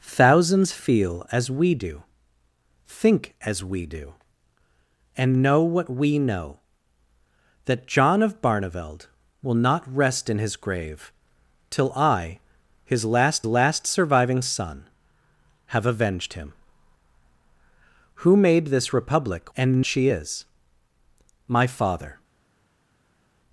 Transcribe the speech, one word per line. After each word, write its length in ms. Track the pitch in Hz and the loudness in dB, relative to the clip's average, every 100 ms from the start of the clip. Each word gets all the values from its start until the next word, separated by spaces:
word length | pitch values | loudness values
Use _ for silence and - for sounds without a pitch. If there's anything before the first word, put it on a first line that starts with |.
Thousands 680 | - - 127 160 170 190 185 | -6 4 6 6 4 2 2
feel 540 | - - 117 92 87 - | -2 0 2 0 -6 -6
as 200 | 120 127 | -4 -4
we 240 | 131 180 | 0 0
do, 280 | 147 87 73 - _ _ _ _ _ _ _ _ | 0 -6 -12 -20 _ _ _ _ _ _ _ _
think 480 | - 220 190 - _ | 0 2 2 -2 _
as 180 | - 92 | -6 -6
we 220 | 95 95 | -6 -8
do, 300 | 82 80 71 - _ _ _ _ _ _ _ _ _ | -8 -12 -14 -20 _ _ _ _ _ _ _ _ _
and 280 | - 131 131 | -2 0 2
know 180 | 135 147 | 4 4
what 280 | 170 175 165 | 2 0 -4
we 280 | 127 147 147 | -2 0 0
know, 400 | 135 95 76 71 _ _ _ _ _ _ _ _ _ _ | 0 -2 -6 -14 _ _ _ _ _ _ _ _ _ _
that 220 | - 127 - | -4 -4 0
John 360 | - 139 196 | 2 4 4
of 180 | 220 - | 0 0
Barneveld 680 | 127 104 95 87 78 78 - _ _ _ | -2 0 -4 -8 -12 -16 -20 _ _ _
will 100 | 131 | -2
not 300 | 117 123 160 131 | 0 2 0 -4
rest 400 | 131 135 127 - | 0 0 0 -4
in 120 | 104 | -4
his 160 | 107 | -4
grave 580 | - 101 92 78 76 - _ _ _ _ _ _ | -6 -6 -6 -8 -14 -18 _ _ _ _ _ _
till 240 | - 131 | -2 -2
I, 440 | 127 151 104 82 92 _ _ _ _ | 0 0 0 -4 -14 _ _ _ _
his 220 | _ 127 | _ -2
last 420 | 110 120 139 - 113 | 0 2 2 0 -2
last 420 | 120 135 156 - | 2 2 0 -4
surviving 540 | - 165 131 123 127 | -2 2 2 2 -2
son, 440 | 127 - 87 69 71 _ _ _ _ _ _ _ _ | -4 -6 -8 -10 -20 _ _ _ _ _ _ _ _
have 200 | 117 113 | -2 -2
avenged 460 | 110 110 90 - | 0 -2 -2 -8
him. 200 | 90 73 - _ _ _ _ _ _ _ _ _ _ _ _ _ _ _ | -12 -16 -20 _ _ _ _ _ _ _ _ _ _ _ _ _ _ _
Who 200 | - 170 | -2 4
made 320 | 202 190 165 151 | 6 6 4 2
this 260 | 131 - | -2 0
Republic 600 | 131 123 156 127 85 - | -4 0 -2 -2 -8 -10
and 280 | - 131 127 | -2 0 2
she 240 | 131 139 131 | 0 0 0
is? 380 | 92 78 - - _ _ _ _ _ _ _ _ _ - | 0 -6 -14 -16 _ _ _ _ _ _ _ _ _ -4
My 180 | 120 127 | 0 0
father. 520 | - 101 87 71 - _ _ _ _ _ _ _ _ _ _ _ _ _ | 0 -4 -2 -10 -20 _ _ _ _ _ _ _ _ _ _ _ _ _